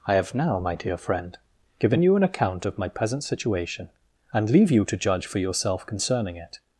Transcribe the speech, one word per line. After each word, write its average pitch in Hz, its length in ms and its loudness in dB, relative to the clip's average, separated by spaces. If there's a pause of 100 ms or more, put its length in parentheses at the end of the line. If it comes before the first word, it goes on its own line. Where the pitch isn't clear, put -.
I 101 80 2
have 95 180 2
now, 123 260 0
my 90 140 -2
dear 87 240 -4
friend, 87 400 -4 (400)
given 127 240 4
you 190 140 6
an 196 80 4
account 101 420 -2
of 98 140 -4
my 95 100 -2
present 120 360 -4
situation, 92 680 -4 (440)
and 107 160 0
leave 175 220 6
you 107 140 6
to 104 120 -4
judge 92 280 0
for - 140 -4
yourself 92 460 -2
concerning 104 500 -4
it. 85 240 -16 (200)